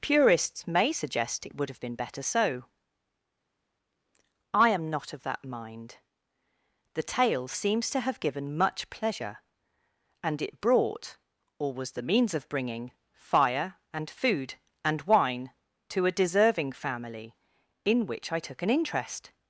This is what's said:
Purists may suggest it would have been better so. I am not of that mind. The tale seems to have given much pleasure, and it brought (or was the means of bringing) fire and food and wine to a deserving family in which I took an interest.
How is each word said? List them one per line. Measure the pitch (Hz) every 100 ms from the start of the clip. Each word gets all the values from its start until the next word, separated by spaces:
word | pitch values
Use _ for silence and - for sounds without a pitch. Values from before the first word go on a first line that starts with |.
Purists | - 294 254 165 - - -
may | 170 247
suggest | 320 131 120 117 -
it | -
would | 143 139
have | -
been | 120
better | 117 120 -
so. | - 233 202 127 123 _ _ _ _ _ _ _ _ _ _ _ _ _ _ _ _ _ _
I | 208 233
am | 185 160
not | 151 -
of | 139
that | 139 -
mind. | 135 120 113 113 113 - _ _ _ _ _ _ _ _ _
The | 156
tale | - - 254 139 127
seems | - 202 220 -
to | 269
have | 240 -
given | 151 139 143 151
much | 190 - -
pleasure, | - 220 - 107 107 _ _ _ _ _ _ _ _
and | 170 151
it | 151 _
brought | 220 247 123 - - - _ _ _ _
(or | 147
was | 127 131
the | - 120
means | 220 233
of | 156 -
bringing) | 143 127 117 123 _ _
fire | _ - 160 131 127 185 - _
and | 156 156
food | - 262 170 131 - _ _
and | 156 151
wine | 147 214 131 123 127 _ _ _ _
to | 202 180
a |
deserving | 180 180 190 220 220 139
family | - 147 120 120 113 113 _ _ _ _ _
in | 196 240 180
which | 117 -
I | 165
took | - 139
an | 185
interest. | 285 320 135 - - - _